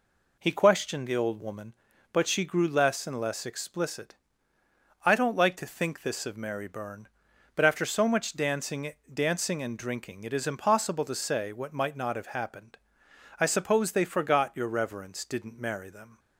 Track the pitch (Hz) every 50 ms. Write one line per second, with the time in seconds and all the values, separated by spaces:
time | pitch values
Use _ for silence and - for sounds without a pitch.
0 | _ _ _ _ _ _ _ _ - 170 160 - - 202 196 - - - - 147
1 | 131 123 123 120 117 117 113 110 117 110 101 104 104 113 - _ _ _ _ _
2 | _ _ - 165 165 - - 202 185 - - 175 170 165 143 143 143 139 135 -
3 | - 160 135 117 113 113 107 - - 123 - - - - _ 175 170 156 - -
4 | 107 _ - _ _ _ _ _ _ _ _ _ _ _ _ _ _ _ _ _
5 | - 175 208 226 247 240 208 185 175 185 180 - 151 - - - 175 165 151 -
6 | - 131 120 - - 123 104 110 110 107 104 101 101 98 - 107 104 101 101 104
7 | 107 - _ _ _ _ _ _ _ _ _ - 151 156 151 - 160 - - -
8 | 214 226 226 214 - - - 156 147 143 143 143 - - 151 139 143 151 - _
9 | _ - 139 135 147 156 175 180 - - 180 151 135 120 117 104 107 123 123 117
10 | - - 92 95 107 113 131 139 127 156 147 - - 202 220 220 - - 175 156
11 | 143 135 127 - - - 151 117 104 104 104 117 131 147 156 139 135 147 147 135
12 | 127 120 113 113 104 - - 127 117 107 - 98 107 113 - _ _ _ _ _
13 | _ _ - - - - - - 165 156 - 196 180 - 214 220 220 - - 196
14 | 175 - - 185 156 147 147 143 135 127 _ 131 120 113 113 117 113 104 104 101
15 | 95 95 98 - - _ 135 120 117 113 117 117 120 117 107 98 92 95 95 101
16 | 107 117 113 _ _ _ _